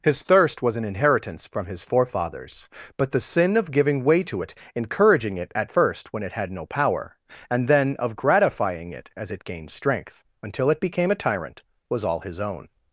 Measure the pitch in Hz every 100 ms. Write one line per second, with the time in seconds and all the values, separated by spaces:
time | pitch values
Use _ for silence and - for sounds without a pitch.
0 | 156 139 - 190 160 - 123 113 110 95
1 | 147 123 - 78 - - 90 90 - 123
2 | 127 98 85 69 64 - - - - -
3 | 135 135 - 170 175 220 170 139 139 143
4 | 127 165 185 95 82 - - - 110 -
5 | 214 160 107 92 87 110 104 - 131 87
6 | - 110 98 - 95 92 80 135 139 87
7 | - _ _ - - 123 123 147 135 139
8 | 123 110 135 185 190 - 101 87 85 65
9 | - - 101 92 - 85 76 - 139 113
10 | - - _ _ 104 - 131 156 180 180
11 | 175 202 - 98 71 - _ _ _ 120
12 | 101 82 98 85 104 82 - _ _